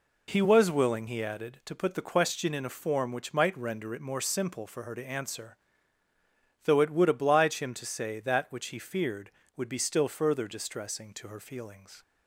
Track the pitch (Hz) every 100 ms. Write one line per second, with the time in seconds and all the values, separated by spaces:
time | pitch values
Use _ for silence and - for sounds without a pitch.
0 | _ _ - 196 190 220 196 147 127 113
1 | 113 117 107 107 113 131 - 175 190 -
2 | - 175 175 - 170 147 131 - 165 139
3 | 123 123 - 151 170 165 120 110 110 127
4 | 139 131 - - 185 123 104 - 113 113
5 | 131 135 135 - 113 - _ _ _ _
6 | _ _ _ _ _ _ - 143 151 156
7 | 180 127 139 151 160 - 135 120 120 -
8 | 113 110 110 127 - 123 - 123 - 190
9 | 151 101 98 _ _ - 120 123 - 160
10 | 139 - 156 135 107 110 - 117 104 -
11 | 107 101 104 104 - 127 113 98 98 -
12 | _ _